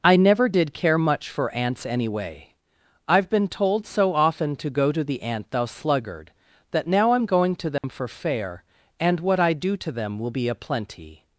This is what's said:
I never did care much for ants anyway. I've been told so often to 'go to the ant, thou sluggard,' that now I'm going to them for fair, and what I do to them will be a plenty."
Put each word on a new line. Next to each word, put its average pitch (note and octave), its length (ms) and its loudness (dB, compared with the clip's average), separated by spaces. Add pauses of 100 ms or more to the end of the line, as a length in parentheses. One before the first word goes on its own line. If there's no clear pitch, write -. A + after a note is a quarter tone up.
I F3+ 120 8
never G3+ 340 6
did E3+ 240 2
care D#3+ 240 2
much D#3+ 320 0
for C3+ 220 -4
ants B2 340 -4
anyway. G#2+ 680 -4 (520)
I've F#3 220 2
been G#3 180 2
told G3+ 380 -2
so F#3+ 300 0
often D3+ 400 2
to C#3+ 160 -6
'go C#3 200 2
to D3+ 120 -2
the C#3 180 -4
ant, A2+ 300 -4
thou A#2+ 140 0
sluggard,' A2+ 640 -4 (400)
that D#3+ 160 -2
now G3+ 240 4
I'm A#3+ 160 0
going F3+ 300 2
to E3 120 -6
them C#3 180 -4
for B2+ 200 -6
fair, G#2+ 560 -6 (360)
and F3 200 2
what F#3 200 0
I E3+ 140 2
do F3+ 240 -2
to E3+ 140 -8
them G#2 260 -4
will A#2 140 -4
be A#2+ 180 -2
a A#2+ 60 -2
plenty." F#2+ 720 -8 (120)